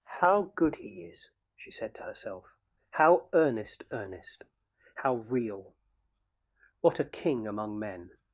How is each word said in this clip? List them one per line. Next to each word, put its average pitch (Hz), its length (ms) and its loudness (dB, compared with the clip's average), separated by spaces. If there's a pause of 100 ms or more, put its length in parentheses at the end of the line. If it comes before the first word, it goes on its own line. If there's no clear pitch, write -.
How 190 520 2
good 160 220 2
he 95 260 -14
is," 85 260 -20 (260)
she - 140 -20
said - 240 -10
to - 100 -14
herself;" - 540 -12 (360)
how 165 420 6
earnest 131 580 2
earnest, 95 540 -10 (500)
how 127 200 0
real! 110 600 -4 (1040)
What - 200 4
a 139 100 -2
king 123 360 -2
among 107 320 -4
men 92 400 -8 (160)